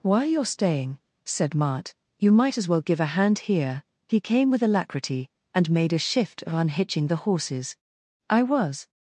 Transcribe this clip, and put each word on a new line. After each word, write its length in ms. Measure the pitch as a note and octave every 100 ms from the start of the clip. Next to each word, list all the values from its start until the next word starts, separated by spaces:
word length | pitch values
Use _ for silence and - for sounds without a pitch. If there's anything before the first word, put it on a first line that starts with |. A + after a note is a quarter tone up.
"While 220 | F#3+ G#3
you're 200 | D4 D#4+
staying," 520 | B3 - F#3+ D3 C3 C3+ _ _
said 280 | - - D3+
Mart, 400 | D3 D3 C3 - _ _ _
"you 140 | G3+
might 260 | G#3+ C4+ C4
as 100 | F3
well 140 | E3
give 180 | D3+ D#3+
a 140 | D#3
hand 320 | E3 G3+ G#3
here." 380 | - F#3 C3+ C3 _ _ _
He 120 | A3
came 300 | - A#3+ C4+
with 140 | B3+
alacrity, 680 | A3+ G3+ D#3+ C#3 - C3 C3 _ _
and 160 | F#3 D#3+
made 240 | E3 E3
a 60 | E3
shift 420 | - C4 G3 - -
of 60 |
unhitching 560 | E3 E3 C#3+ F#3+ D#3+ D3
the 180 | E3 G#3+
horses. 480 | F3 - C3 B2+ - _ _ _ _ _
"I 120 | A3
was 460 | B3 C#4+ E3 C#3 - _